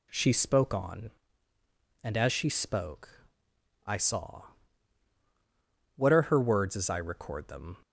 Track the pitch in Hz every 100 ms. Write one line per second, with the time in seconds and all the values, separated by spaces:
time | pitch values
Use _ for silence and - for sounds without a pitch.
0 | _ - 135 120 - 135 135 101 90 87
1 | 110 _ _ _ _ _ _ _ _ _
2 | 117 110 123 - 151 - - 104 80 76
3 | - - _ _ _ _ _ _ - 104
4 | - 98 - - - _ _ _ _ _
5 | _ _ _ _ _ _ _ _ _ -
6 | 135 160 151 151 120 104 95 104 90 87
7 | 85 - - 73 73 71 78 95 _